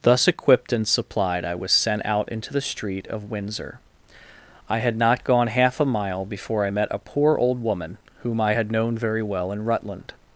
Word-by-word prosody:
Thus 125 +1 +6
equipped 125 - +4
and 110 -2 0
supplied 90 -6 0
I 85 +1 -3
was 95 +1 -5
sent 105 -1 +4
out 105 -1 0
into 110 +2 -7
the 140 - 0
street 95 -7 -5
of 105 -2 -8
Windsor. 105 -1 -7 0.9
I 110 - 0
had 115 -1 0
not 115 +2 +3
gone 120 -2 +4
half 125 +4 +2
a 150 - +4
mile 100 -7 -2
before 105 +1 -3
I 100 - -2
met 105 +1 0
a - - -3
poor 150 +2 +2
old 125 0 +1
woman 100 -4 -4 0.2
whom 115 -2 -2
I 105 -1 +3
had 110 -1 -1
known 115 +1 0
very 110 -1 -1
well 95 -3 -3
in 105 +2 -6
Rutland. 115 0 -4
110 Hz, 205 wpm, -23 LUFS, 100-120 Hz, 0.9 s, Thus